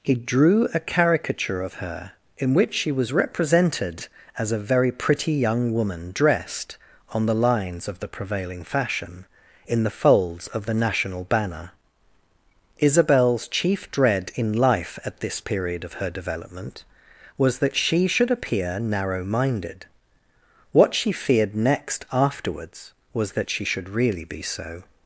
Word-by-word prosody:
He 135 Hz, -, +2 dB
drew 145 Hz, -, +4 dB
a 165 Hz, -, +1 dB
caricature 165 Hz, -, +1 dB
of 95 Hz, -2 st, -7 dB
her -, -, -9 dB, 0.2 s
in 130 Hz, 0 st, +1 dB
which -, -, +3 dB
she 155 Hz, -, 0 dB
was 130 Hz, -3 st, -1 dB
represented 165 Hz, -, +1 dB, 0.3 s
as 115 Hz, 0 st, -2 dB
a 105 Hz, -2 st, -4 dB
very 125 Hz, 0 st, +3 dB
pretty 150 Hz, +4 st, 0 dB
young 120 Hz, -3 st, +1 dB
woman 90 Hz, -6 st, -3 dB
dressed, 145 Hz, +5 st, 0 dB, 0.3 s
on 110 Hz, 0 st, -1 dB
the 110 Hz, 0 st, +2 dB
lines 110 Hz, -7 st, 0 dB
of -, -, -9 dB
the -, -, -7 dB
prevailing 95 Hz, -3 st, -7 dB
fashion, 90 Hz, +3 st, -4 dB, 0.4 s
in 115 Hz, -1 st, +1 dB
the 110 Hz, -, -1 dB
folds 85 Hz, -4 st, +3 dB
of 110 Hz, -2 st, -6 dB
the 115 Hz, -, -1 dB
national 95 Hz, -5 st, -1 dB
banner. 95 Hz, -6 st, -2 dB, 1.0 s
Isabel's 140 Hz, -6 st, +4 dB
chief 185 Hz, +1 st, -1 dB
dread 105 Hz, -9 st, +2 dB
in 110 Hz, -4 st, -1 dB
life 125 Hz, +1 st, +2 dB
at -, -, -8 dB
this -, -, -4 dB
period 90 Hz, -3 st, -4 dB
of -, -, -11 dB
her -, -, -4 dB
development -, -, -9 dB, 0.5 s
was 130 Hz, -2 st, +2 dB
that 140 Hz, -1 st, 0 dB
she 175 Hz, +3 st, +3 dB
should 240 Hz, +7 st, +2 dB
appear 95 Hz, -, -2 dB
narrow 95 Hz, -5 st, -2 dB
minded; 115 Hz, -3 st, -3 dB, 0.9 s
what -, -, +7 dB
she -, -, +1 dB
feared 105 Hz, -2 st, +1 dB
next 125 Hz, +7 st, 0 dB
afterwards 140 Hz, +2 st, -2 dB, 0.2 s
was -, -, -2 dB
that -, -, -3 dB
she -, -, -2 dB
should 95 Hz, 0 st, -3 dB
really 105 Hz, -6 st, -1 dB
be -, -, -11 dB
so. 85 Hz, +3 st, -7 dB
115 Hz, 150 wpm, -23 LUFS, 95-135 Hz, 1.0 s, what